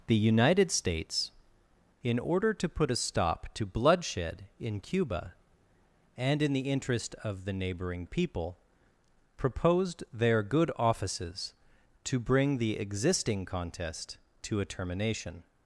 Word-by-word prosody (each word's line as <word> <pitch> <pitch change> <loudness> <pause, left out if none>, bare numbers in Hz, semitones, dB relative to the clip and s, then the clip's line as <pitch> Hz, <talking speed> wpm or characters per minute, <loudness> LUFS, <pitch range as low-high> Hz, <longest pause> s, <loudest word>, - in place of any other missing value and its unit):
The 115 - +5
United 115 - +6
States, 80 - 0 0.7
in 120 0 +1
order 190 - +2
to 190 -3 -2
put 155 -4 0
a - - +1
stop 110 - 0
to - - -3
bloodshed 105 - +2
in 110 -3 -5
Cuba, 100 - -3 0.8
and 140 +5 +1
in 150 -2 +3
the 135 - +1
interest 130 -3 -2
of 95 -3 -6
the 100 - -3
neighboring 90 -2 -5
people, 90 - -3 0.8
proposed 170 +7 +2
their 115 -1 +4
good 155 +11 +3
offices 95 -6 -1 0.5
to 130 - 0
bring 135 +4 +3
the 110 -3 0
existing 110 - +1
contest 85 -3 -7 0.3
to 110 - -2
a 100 - -1
termination. 90 -2 -4
115 Hz, 125 wpm, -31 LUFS, 95-140 Hz, 0.8 s, United